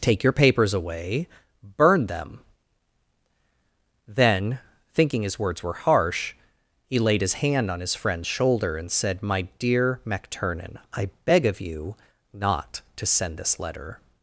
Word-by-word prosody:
Take 115 -5 +2
your 130 - +5
papers 120 -7 +5
away, 90 - -4 0.5
burn 155 - +6
them!" - - -10 1.6
Then, 110 0 +3 0.4
thinking 145 -7 +3
his 100 -3 -4
words 90 -5 -4
were 85 0 -8
harsh, - - +2 0.5
he 130 - -1
laid 110 -3 +3
his 95 0 +2
hand 140 -7 0
on 90 0 -5
his 90 0 -1
friend's 90 -5 -3
shoulder 120 -9 0
and 85 +2 -10
said:" 95 -3 0
My 95 -1 0 0.2
dear 125 +1 +1
MacTurnan, 100 -4 -6 0.2
I 100 - -4 0.2
beg 175 -3 +5
of 105 -3 0
you 90 +3 -9 0.4
not 100 -5 -3
to - - -8
send - - +2
this - - +1
letter." - - -10
105 Hz, 145 wpm, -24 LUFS, 95-125 Hz, 1.6 s, burn